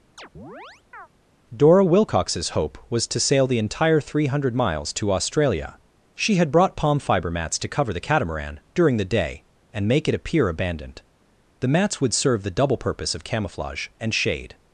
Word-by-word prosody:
Dora 165 Hz, -, +7 dB
Wilcox's 175 Hz, -, +2 dB
hope -, -, -3 dB
was 115 Hz, -1 st, 0 dB
to 120 Hz, -, -3 dB
sail 135 Hz, +1 st, +4 dB
the 125 Hz, -2 st, 0 dB
entire 155 Hz, +9 st, +2 dB
three 150 Hz, +3 st, -1 dB
hundred 135 Hz, -2 st, -1 dB
miles 80 Hz, -, -2 dB
to 105 Hz, -3 st, -1 dB
Australia. 130 Hz, -, -1 dB, 0.4 s
She 215 Hz, -, +2 dB
had 175 Hz, -5 st, +2 dB
brought 185 Hz, +3 st, +4 dB
palm 145 Hz, -2 st, +1 dB
fiber 90 Hz, -8 st, -1 dB
mats 80 Hz, -2 st, -3 dB
to -, -, -6 dB
cover -, -, -2 dB
the -, -, -7 dB
catamaran 75 Hz, -2 st, -2 dB, 0.2 s
during 155 Hz, -9 st, +4 dB
the 100 Hz, -, -1 dB
day 95 Hz, -, -3 dB, 0.3 s
and 100 Hz, -1 st, -4 dB
make 150 Hz, +7 st, +2 dB
it -, -, +2 dB
appear 155 Hz, -, 0 dB
abandoned. 80 Hz, -6 st, -6 dB, 0.6 s
The 125 Hz, -, -1 dB
mats 175 Hz, +8 st, +1 dB
would 125 Hz, -8 st, +1 dB
serve 120 Hz, -5 st, +1 dB
the 100 Hz, -, -4 dB
double -, -, +1 dB
purpose -, -, -3 dB
of -, -, -11 dB
camouflage -, -, -6 dB
and 110 Hz, -1 st, -2 dB
shade. -, -, -1 dB
120 Hz, 170 wpm, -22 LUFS, 95-150 Hz, 0.6 s, Dora